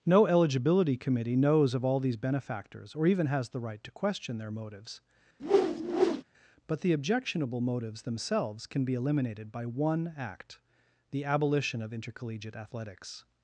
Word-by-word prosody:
No 195 +5 +9
eligibility 165 -3 +4
committee 125 -2 0
knows 140 0 +5
of 130 -1 -1
all 130 +1 +3
these 130 -3 -1
benefactors 115 -4 -5
or 155 +1 0
even 175 -3 +4
has 135 -4 -1
the 130 - -6
right 110 -3 -9
to 125 - -13
question 185 - -3
their 110 -1 -9
motives. 110 0 -10 1.7
But 160 -3 -3
the 180 -3 +3
objectionable 150 - -1
motives 120 -3 -3
themselves 115 - -3
can 135 -2 -2
be 130 0 -1
eliminated 120 -5 -2
by 120 +1 -7
one 160 +6 -1
act 125 -4 -10 0.5
the 140 +1 -3
abolition 145 -3 +1
of 110 +1 -8
intercollegiate 115 -1 -9
athletics. 110 -3 -11
130 Hz, 145 wpm, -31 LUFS, 115-150 Hz, 1.7 s, No